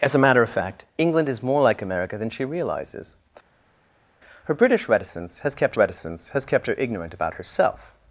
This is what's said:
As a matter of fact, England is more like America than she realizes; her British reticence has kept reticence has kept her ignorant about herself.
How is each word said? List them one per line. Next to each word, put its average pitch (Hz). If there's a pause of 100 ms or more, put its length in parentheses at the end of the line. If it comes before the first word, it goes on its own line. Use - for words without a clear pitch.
As 135
a 143
matter 131
of 113
fact, 95 (120)
England 160
is 113
more 135
like 113
America 92
than 110
she -
realizes; 131 (1300)
her 156
British 240
reticence 87
has 143
kept -
reticence 85
has 139
kept -
her 117
ignorant 95
about 82
herself. - (160)